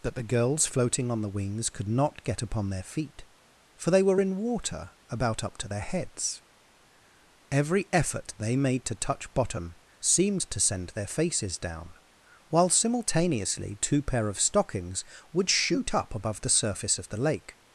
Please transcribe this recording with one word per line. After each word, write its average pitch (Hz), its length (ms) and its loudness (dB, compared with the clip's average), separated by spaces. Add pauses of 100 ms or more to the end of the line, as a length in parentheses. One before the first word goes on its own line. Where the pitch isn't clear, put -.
That 120 140 -4
the 127 80 -4
girls 120 420 2
floating 123 460 0
on 113 100 0
the 107 80 -2
wings 101 400 -4
could - 180 -6
not 127 360 0
get - 180 -2
upon 104 280 -2
their 95 140 -6
feet - 420 -8 (560)
for - 80 0
they 190 140 8
were 190 180 6
in 190 180 2
water 214 540 -4 (180)
about 113 360 0
up - 120 -8
to 107 120 -8
their 101 100 -4
heads. - 640 -6 (1040)
Every 151 440 2
effort - 440 0
they 110 200 0
made 131 300 2
to 110 100 -4
touch - 380 -4
bottom 85 420 -2 (240)
seemed 190 420 2
to - 200 -4
send 92 300 0
their 104 160 -4
faces 151 520 -2
down, 82 340 -8 (560)
while 175 220 6
simultaneously 160 1120 0
two 143 200 2
pair 110 280 0
of 98 100 -8
stockings 95 640 0 (260)
would 185 200 2
shoot - 440 2
up - 200 -2
above 107 260 -4
the - 80 -4
surface - 500 0
of - 120 -12
the 104 100 -6
lake. 135 380 -2 (160)